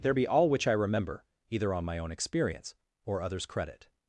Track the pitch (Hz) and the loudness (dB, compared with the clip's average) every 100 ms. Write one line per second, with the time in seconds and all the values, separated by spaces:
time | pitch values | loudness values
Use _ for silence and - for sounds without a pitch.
0 | 135 131 127 135 170 135 131 107 101 107 | 2 2 4 4 4 4 4 2 2 0
1 | 87 73 _ _ _ 113 101 90 85 85 | -2 -8 _ _ _ -2 0 0 -2 -4
2 | 82 78 - 165 123 - - - _ _ | -6 -8 -4 -2 -2 -4 -14 -20 _ _
3 | - 98 90 92 - - 80 - - _ | -6 -4 -2 -6 -6 -6 -6 -10 -20 _